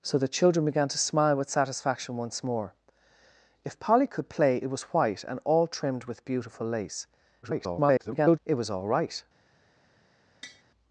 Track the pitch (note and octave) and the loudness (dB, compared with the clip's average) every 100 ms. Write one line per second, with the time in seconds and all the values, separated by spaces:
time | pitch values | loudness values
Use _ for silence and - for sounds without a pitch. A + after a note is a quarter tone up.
0 | - C#3 C3 - F3+ E3+ D3+ D3 C#3+ - | 0 0 0 4 4 4 2 2 0 -2
1 | - D3+ D3+ C#3 C#3 D3+ C3+ B2+ C#3 B2 | 0 2 4 2 0 0 0 -2 -4 -4
2 | - A#2+ A#2 - C3 A#2 G2 _ _ _ | -6 -6 -6 -6 -4 -4 -4 _ _ _
3 | _ _ _ _ _ _ - - - A#3 | _ _ _ _ _ _ -14 -10 2 4
4 | C#4 - C#3+ - C#3+ B2+ C3 C3 - E3+ | 4 -2 -6 2 4 4 -2 -6 -2 0
5 | A#2+ F#2+ - B2+ - D#3+ E3 - C#3+ B2+ | 0 -2 -8 -6 2 2 2 -2 -4 -4
6 | A#2+ A2+ - B2+ A#2 - A2+ A2+ F#2 - | -8 -12 -4 -4 -4 -8 -4 -4 -4 -10
7 | - _ _ _ A2 D#3 F#2+ A#2 C#3+ C3 | -14 _ _ _ -8 -6 -4 0 2 2
8 | - C3 D3+ E3 - C3+ A2 F#2+ G2 C3+ | 0 2 4 4 2 -2 0 -4 0 0
9 | E3+ - _ _ _ _ _ _ _ _ | -2 -8 _ _ _ _ _ _ _ _
10 | _ _ _ _ - - _ _ _ | _ _ _ _ -20 -20 _ _ _